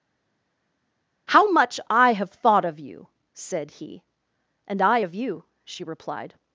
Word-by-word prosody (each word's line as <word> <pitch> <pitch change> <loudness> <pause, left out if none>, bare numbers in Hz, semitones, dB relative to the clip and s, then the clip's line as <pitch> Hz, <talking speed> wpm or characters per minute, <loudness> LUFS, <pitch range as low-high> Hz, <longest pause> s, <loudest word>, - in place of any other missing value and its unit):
"How 420 - +6
much 315 -8 +2
I 245 +2 +5
have 200 -3 -7
thought 205 -3 +2
of 165 -2 -7
you," 135 - -19 0.3
said - - -10
he. - - -17 0.6
"And 200 -1 -7
I 235 +6 +3
of 195 -7 -5
you," 230 +7 -8 0.2
she 180 - -14
replied. 160 -3 -12
200 Hz, 135 wpm, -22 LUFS, 175-240 Hz, 0.6 s, How